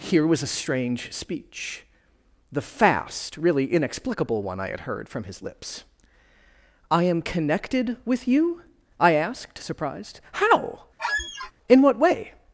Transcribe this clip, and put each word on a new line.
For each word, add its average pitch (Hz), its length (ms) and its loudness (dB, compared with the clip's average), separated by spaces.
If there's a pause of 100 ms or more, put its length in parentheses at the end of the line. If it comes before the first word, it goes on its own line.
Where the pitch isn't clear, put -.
Here 160 260 2
was 165 160 2
a 135 40 -6
strange 123 640 -4
speech - 720 -12 (680)
the 139 100 -4
fast - 760 0
really 151 280 2
inexplicable 135 760 -2
one 95 180 -6
I 95 100 -6
had - 120 -8
heard 110 260 -8
from 117 160 -10
his - 180 -14
lips. - 420 -14 (1040)
"I 170 140 4
am 170 180 2
connected 202 840 -2
with 247 220 -2
you?" 320 360 2 (360)
I 170 140 6
asked, 165 460 -2
surprised. - 600 -10 (120)
"How? - 520 0 (840)
In 262 120 10
what 262 180 6
way?" 311 360 2 (180)